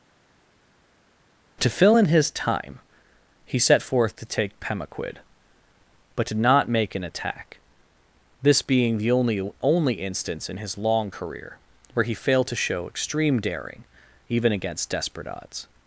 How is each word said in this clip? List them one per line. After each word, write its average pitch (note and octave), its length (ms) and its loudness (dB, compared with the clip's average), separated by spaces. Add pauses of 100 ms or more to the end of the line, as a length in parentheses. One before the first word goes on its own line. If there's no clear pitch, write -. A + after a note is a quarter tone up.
(1600)
To C3+ 100 2
fill G#3+ 280 6
in A3 100 6
his D#3 240 4
time - 460 -4 (680)
he - 140 -2
set B2 220 6
forth A#2+ 360 0
to - 80 -14
take - 340 -4
Pemaquid, - 600 -6 (1000)
but A2+ 100 -2
did G#2+ 120 -4
not B2+ 280 4
make A2+ 300 0
an F#2 80 -4
attack, - 540 -10 (840)
this C#3 180 6
being A#2+ 360 2
the A2 160 0
only A#2+ 280 2 (220)
only D3 300 2
instance F#2 560 -6
in F#2 80 -8
his G2+ 200 -8
long A2 340 0
career - 500 -12 (340)
where A#2 120 0
he A2+ 100 -4
failed C3 320 2
to - 80 -6
show F2+ 320 -4
extreme D3+ 520 -2
daring, F2 460 -6 (440)
even A#2 220 2
against F#2 380 -4
desperate - 380 -6
odds. - 400 -12 (200)